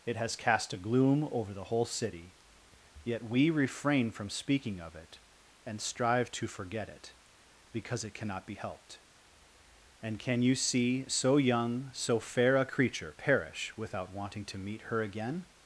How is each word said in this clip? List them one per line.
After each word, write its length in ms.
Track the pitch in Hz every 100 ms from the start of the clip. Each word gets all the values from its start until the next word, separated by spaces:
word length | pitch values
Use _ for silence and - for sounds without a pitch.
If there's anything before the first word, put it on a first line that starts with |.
It 120 | - 110
has 180 | 113
cast 380 | - - 110 -
a 40 | 104
gloom 500 | 98 127 135 143 151
over 220 | 120 101
the 120 | 98
whole 200 | 92 117
city, 480 | 117 - 107 85 85 - - - - - - -
yet 200 | 120 113
we 260 | 113 123 156
refrain 640 | 156 131 - 143 143 113
from 180 | - 101
speaking 500 | - - 139 120 92
of 160 | 82
it, 240 | 82 82 - - - - -
and 140 | - 107
strive 520 | - - 120 123 120
to 160 | - 113
forget 420 | - 92 110 95
it 240 | - - - - - - - -
because 320 | 113 - 123
it 120 | 110
cannot 320 | - 107 95 -
be 80 |
helped." 440 | 101 101 80 - - - - - - - - - - - -
"And 160 | 113 107
can 240 | - 123
you 140 | 123
see 500 | 127 - 127 120 131 131
so 300 | - 131 147
young, 540 | 127 120 117 120 135
so 260 | - - 117
fair 380 | - - 123 135
a 80 |
creature 460 | 131 - 123 - 82
perish 600 | - - 123 76 - - -
without 340 | 110 101 92
wanting 320 | 101 101 107
to 120 | 98 98
meet 260 | 98 110
her 200 | - 113
again?" 420 | 107 104 113 170 175 -